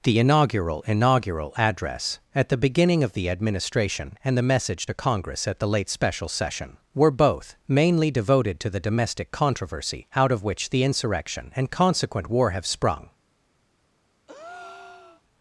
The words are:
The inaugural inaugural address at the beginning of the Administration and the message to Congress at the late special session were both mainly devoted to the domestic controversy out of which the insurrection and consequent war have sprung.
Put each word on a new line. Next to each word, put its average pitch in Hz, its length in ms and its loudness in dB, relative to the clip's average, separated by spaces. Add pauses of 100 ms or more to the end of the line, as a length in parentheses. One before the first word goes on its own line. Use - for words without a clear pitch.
The 113 140 4
inaugural 117 680 2
inaugural 107 680 2
address 90 600 -2 (160)
at 135 160 0
the 135 80 2
beginning 160 460 2
of 113 100 -2
the 90 160 -2
Administration 98 960 -2
and 131 100 2
the 123 140 2
message 120 380 0
to - 100 -6
Congress 101 500 -4
at 101 140 -4
the 110 80 0
late 101 220 0
special 95 400 -4
session - 480 -6 (180)
were 151 160 6
both 120 460 0 (100)
mainly 156 420 4
devoted 120 520 2
to 107 100 -4
the 98 80 -4
domestic 110 540 -2
controversy 82 840 -4
out 135 160 4
of 104 140 -2
which 101 240 -4
the 131 160 2
insurrection 98 720 -4
and 131 160 -2
consequent - 580 0
war 120 200 2
have 90 140 -6
sprung. - 440 -2 (2250)